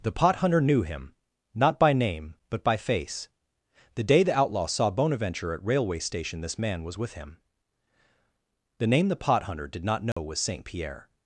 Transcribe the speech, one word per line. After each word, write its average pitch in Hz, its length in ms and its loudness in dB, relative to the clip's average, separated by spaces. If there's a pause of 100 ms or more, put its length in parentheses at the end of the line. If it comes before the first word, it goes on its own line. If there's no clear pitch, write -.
The 110 80 -2
pot 175 260 4
hunter 170 240 4
knew 135 200 4
him. 76 320 -8 (400)
Not 143 240 4
by 151 160 6
name, 82 420 0 (140)
but - 140 -6
by 117 120 4
face. - 540 -4 (680)
The 120 80 -2
day 143 200 6
the 175 100 2
outlaw 110 320 0
saw 110 240 0
Bonaventure 107 640 -2
at 80 100 -8
railway 104 360 0
station 82 420 -6
this 82 160 -6
man 98 260 -4
was 87 140 -10
with 113 160 -6
him. 76 260 -16 (1400)
The 117 80 0
name 156 220 2
the 180 60 0
pot 117 280 0
hunter 76 240 -8
did 82 160 -10
not 107 200 -2
know 110 180 -4
was 78 180 -8
Saint - 260 -6
Pierre. 73 460 -10 (140)